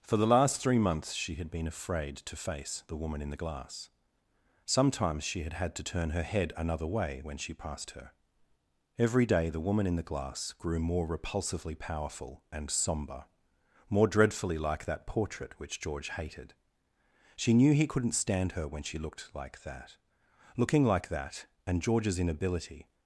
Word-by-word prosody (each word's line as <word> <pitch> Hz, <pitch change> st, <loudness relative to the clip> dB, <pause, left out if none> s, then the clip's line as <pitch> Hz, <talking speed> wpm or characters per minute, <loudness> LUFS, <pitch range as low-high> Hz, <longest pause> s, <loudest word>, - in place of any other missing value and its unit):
For 110 Hz, -, +1 dB
the 110 Hz, +1 st, +4 dB
last 135 Hz, +4 st, +7 dB
three 125 Hz, -3 st, +4 dB
months 90 Hz, -8 st, +1 dB
she -, -, -3 dB
had 90 Hz, -3 st, -8 dB
been 80 Hz, -1 st, -5 dB
afraid 80 Hz, -3 st, -5 dB
to -, -, -10 dB
face 70 Hz, -, -6 dB
the 80 Hz, -, -8 dB
woman 80 Hz, -1 st, -5 dB
in 75 Hz, -, -7 dB
the 70 Hz, -, -8 dB
glass. 80 Hz, -6 st, -8 dB, 0.8 s
Sometimes 130 Hz, -, +3 dB
she -, -, -2 dB
had 80 Hz, 0 st, -8 dB
had 85 Hz, -2 st, -4 dB
to -, -, -6 dB
turn 85 Hz, -3 st, -2 dB
her 85 Hz, +1 st, -1 dB
head 90 Hz, -1 st, 0 dB
another 80 Hz, 0 st, -2 dB
way 80 Hz, -8 st, -2 dB
when 75 Hz, -1 st, -10 dB
she -, -, -6 dB
passed -, -, -9 dB
her. -, -, -16 dB, 0.8 s
Every 120 Hz, +1 st, +5 dB
day 80 Hz, -5 st, +3 dB
the 80 Hz, 0 st, -5 dB
woman 100 Hz, +4 st, +2 dB
in 90 Hz, -2 st, +1 dB
the 85 Hz, -1 st, -4 dB
glass 70 Hz, -3 st, -5 dB
grew 85 Hz, -1 st, -3 dB
more 85 Hz, +1 st, 0 dB
repulsively 80 Hz, 0 st, -4 dB
powerful 75 Hz, -2 st, -8 dB
and 75 Hz, -2 st, -7 dB
sombre, 75 Hz, -3 st, 0 dB, 0.6 s
more 105 Hz, +2 st, +6 dB
dreadfully 105 Hz, -6 st, +4 dB
like 75 Hz, 0 st, -2 dB
that -, -, -5 dB
portrait -, -, -4 dB
which -, -, -7 dB
George 75 Hz, -1 st, -5 dB
hated. -, -, -9 dB, 0.8 s
She 115 Hz, -, +3 dB
knew 135 Hz, +6 st, +9 dB
he 150 Hz, +1 st, +5 dB
could 130 Hz, -2 st, -2 dB
n't 115 Hz, -, +1 dB
stand 95 Hz, -4 st, +2 dB
her 75 Hz, -, -4 dB
when 75 Hz, 0 st, -9 dB
she 80 Hz, -, -6 dB
looked 80 Hz, -1 st, -10 dB
like -, -, -11 dB
that. -, -, -13 dB, 0.6 s
Looking 135 Hz, +4 st, +5 dB
like 100 Hz, -7 st, +3 dB
that, 75 Hz, -6 st, -6 dB, 0.2 s
and 90 Hz, -2 st, 0 dB
George's 110 Hz, -5 st, +2 dB
inability 85 Hz, 0 st, -3 dB
85 Hz, 180 wpm, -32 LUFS, 80-105 Hz, 0.8 s, knew